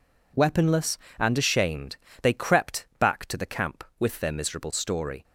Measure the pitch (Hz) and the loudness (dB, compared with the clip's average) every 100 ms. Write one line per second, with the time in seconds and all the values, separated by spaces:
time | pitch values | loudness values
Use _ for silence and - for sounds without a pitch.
0 | _ _ _ - 151 175 160 160 156 - | _ _ _ 0 2 4 2 2 -2 -8
1 | - - 113 123 - 123 90 76 69 - | -12 -2 0 2 2 2 0 -2 -10 -16
2 | _ - 123 - - 175 - - - _ | _ 0 0 0 4 2 2 -12 -12 _
3 | 104 - - - - - 87 - - _ | 2 2 -10 -8 -8 -4 -4 -6 -20 _
4 | 117 - 80 76 76 76 80 - - 85 | -2 0 -4 -4 -6 -6 -6 -6 -4 -4
5 | 76 67 _ | -4 -8 _